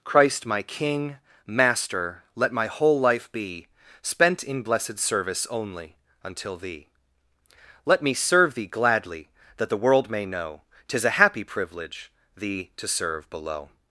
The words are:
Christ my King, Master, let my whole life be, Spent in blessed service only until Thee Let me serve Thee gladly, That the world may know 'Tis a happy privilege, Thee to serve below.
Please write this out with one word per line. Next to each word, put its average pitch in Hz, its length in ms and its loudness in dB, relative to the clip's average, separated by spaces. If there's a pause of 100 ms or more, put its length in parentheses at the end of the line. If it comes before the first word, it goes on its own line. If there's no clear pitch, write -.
Christ 143 420 4
my 107 160 -2
King, 147 560 -4 (280)
Master, 104 760 0 (120)
let 117 160 0
my 117 160 -2
whole 151 320 2
life 120 320 2
be, 92 360 -8 (340)
Spent 175 420 2
in 135 200 -6
blessed 110 360 -2
service 92 480 -2
only 92 480 -8 (280)
until 95 340 -10
Thee 82 300 -12 (960)
Let 147 160 4
me 143 120 0
serve 180 400 4
Thee 107 140 -6
gladly, 107 600 0 (280)
That 113 120 -2
the 107 80 0
world 131 320 4
may 104 160 -4
know 85 360 -8 (260)
'Tis 120 180 -2
a 117 60 4
happy 190 320 4
privilege, 85 680 -8 (240)
Thee 98 420 -6
to 107 100 -8
serve 80 420 -4
below. 78 400 -8 (220)